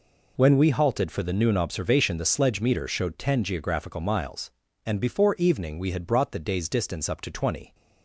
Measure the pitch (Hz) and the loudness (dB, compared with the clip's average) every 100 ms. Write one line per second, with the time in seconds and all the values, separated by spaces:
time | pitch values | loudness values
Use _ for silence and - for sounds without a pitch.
0 | _ _ _ - 135 139 156 123 151 - | _ _ _ 4 6 6 4 4 0 2
1 | 87 - 87 95 117 98 82 - 90 139 | -2 -2 -2 2 2 2 0 -2 0 2
2 | - 82 85 - 135 95 117 92 65 - | 2 -2 -2 2 0 2 0 0 -2 -2
3 | 87 - - 139 98 87 80 78 82 85 | -4 -2 -2 0 0 -2 -2 -4 -4 -4
4 | 90 107 65 - - _ _ _ - 104 | -2 -2 -4 -10 -14 _ _ _ -6 -2
5 | 123 - 208 - 175 127 80 80 92 90 | -2 2 2 4 2 2 -2 -4 -2 -4
6 | 87 117 135 90 78 95 82 123 - 82 | 0 0 0 -4 -2 -2 -2 -4 -4 -6
7 | 73 78 - - 131 73 - _ _ _ | -6 -6 -8 -4 -4 -4 -12 _ _ _